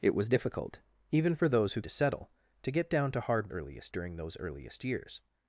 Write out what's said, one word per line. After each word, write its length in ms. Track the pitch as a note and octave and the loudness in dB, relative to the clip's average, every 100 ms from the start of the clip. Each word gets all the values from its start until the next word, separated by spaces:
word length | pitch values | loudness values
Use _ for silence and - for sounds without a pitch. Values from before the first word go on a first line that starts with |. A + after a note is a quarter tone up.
It 140 | G#2 | 4
was 140 | - G#2+ | 2 2
difficult, 500 | D#3 - - - - _ _ _ | 2 2 -4 -8 -12 _ _ _
even 240 | D#3 E3 | 2 2
for 120 | E3 E3 | 2 4
those 260 | A#2+ G2+ | 6 4
who 80 | A2+ | 0
to 80 | - | -4
settle, 400 | - C#3+ - - _ _ _ | 0 0 0 -8 _ _ _
to 80 | - | -2
get 180 | D3 E3+ | 0 2
down 220 | D#3 C#3 | 2 2
to 80 | B2+ | 0
hard 300 | - A2+ G2 | 2 0 0
earliest 440 | F2+ C#2+ - - | -6 -8 -10 -8
during 240 | F2+ F2 E2 | -6 -6 -6
those 200 | D#2+ - | -8 -6
earliest 440 | F2 C#2 A#1+ - | -8 -8 -12 -8
years. 380 | B2+ A#2+ - - _ _ | -4 -4 -6 -18 _ _